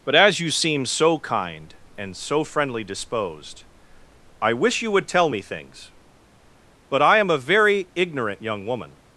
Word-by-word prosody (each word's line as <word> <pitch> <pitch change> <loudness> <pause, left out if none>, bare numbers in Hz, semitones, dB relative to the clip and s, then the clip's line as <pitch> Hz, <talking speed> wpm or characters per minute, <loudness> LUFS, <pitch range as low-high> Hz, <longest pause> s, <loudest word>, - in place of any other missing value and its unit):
But - - 0
as 200 -4 +7
you 170 -2 -3
seem 145 -1 +1
so 155 +6 +2
kind 80 - -6 0.2
and 95 -3 -12
so 150 +2 -2
friendly 140 -7 -3
disposed 85 -6 -8 0.8
I 110 +1 +3
wish 225 - +1
you 225 - -4
would 195 -3 +1
tell 175 -3 +3
me 105 -9 -4
things." 70 -8 -14 1.0
"But - - 0
I - - +7
am 205 -5 +2
a 160 - +3
very 200 - +3
ignorant 135 - -3
young 110 -3 -7
woman." 125 +1 -8
145 Hz, 165 wpm, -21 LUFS, -, 1.0 s, as